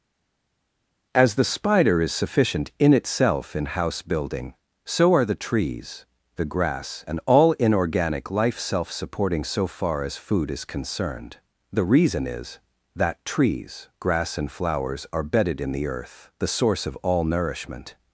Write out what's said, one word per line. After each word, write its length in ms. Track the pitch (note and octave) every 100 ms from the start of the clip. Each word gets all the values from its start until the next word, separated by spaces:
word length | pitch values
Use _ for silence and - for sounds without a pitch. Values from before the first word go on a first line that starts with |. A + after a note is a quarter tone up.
| _ _ _ _ _ _ _ _ _ _ _
As 200 | B2+ B2+
the 100 | C3+
spider 560 | B2+ - G3+ G#3 C3 E2+
is 120 | E2
sufficient 580 | - F#2+ - B2 - G2 _
in 160 | D3
itself 640 | C3+ - - B2 D2 - D2+
in 100 | D2
house 360 | - E2+ -
building, 520 | - E2 C#2+ C#2 B1+ - _ _ -
so 260 | - F3
are 140 | E3 G#2+
the 80 |
trees, 720 | F#2+ - A2+ D#2 A#1 - - _ _ _ -
the 80 |
grass 600 | D#2+ F2 E2 C2+ C#2 - -
and 120 | E2 -
all 280 | C3 E3
inorganic 760 | D#3 A2+ G#2 F2 F2+ E2 D2 -
life 300 | G2 A#2 -
self 320 | - F#2 E2
supporting 520 | - E2+ - G2 E2
so 220 | C#2+ - F#2
far 380 | - F2+ D2+
as 120 | C#2+ -
food 360 | - G2+ C#2+
is 120 | C#2
concerned. 760 | - C#2+ C2 - F2 A#1+ B1 - _ _ _
The 100 | G#2+
reason 460 | F2+ C3+ D#3+ F2 C2
is, 320 | A#1+ A#1+ - _ _ _
that 320 | - F2 - -
trees, 600 | - B2 C2 G1+ - - _
grass 400 | F#2 E2 E2 -
and 140 | D2
flowers 560 | - F2 D2 C2 C#2 -
are 120 | D#2+
bedded 360 | D2+ A2+ F2 C#2+
in 120 | C2+
the 160 | C#2 D2
earth, 420 | B1+ A#1+ - - _
the 160 | F#2+
source 320 | - A#2 F#2+ -
of 100 | C2+
all 260 | F#2 F2+
nourishment. 720 | D#2+ E2+ E2 - - B1+ C#2 - _